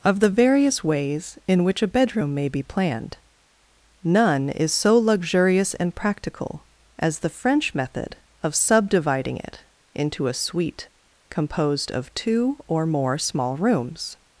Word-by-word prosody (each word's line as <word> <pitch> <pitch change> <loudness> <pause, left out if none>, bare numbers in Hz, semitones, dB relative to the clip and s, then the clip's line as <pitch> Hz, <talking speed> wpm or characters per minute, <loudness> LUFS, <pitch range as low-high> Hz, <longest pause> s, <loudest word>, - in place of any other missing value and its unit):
Of 200 +1 +3
the 215 0 +5
various 265 +6 +4
ways 150 +1 -3
in 185 -1 +4
which 190 +5 0
a 200 - -1
bedroom 230 - +1
may 140 0 -2
be 140 +1 -4
planned, 175 - -4 0.9
none 170 -7 +3
is 155 +3 -1
so 215 +2 +5
luxurious 190 -3 +3
and 175 -1 -3
practical 205 +1 -6 0.3
as 160 0 -1
the 170 - -3
French 260 - 0
method 130 -3 -6 0.2
of 160 -2 -3
subdividing 170 - +3
it - - -13 0.3
into 145 0 -3
a 125 - -1
suite 170 +4 -4 0.4
composed 150 -3 -2
of 125 +1 -7
two 240 +4 0
or 160 -1 -1
more 140 -3 -1
small 130 -4 -2
rooms. 165 - -2
170 Hz, 140 wpm, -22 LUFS, 145-210 Hz, 0.9 s, the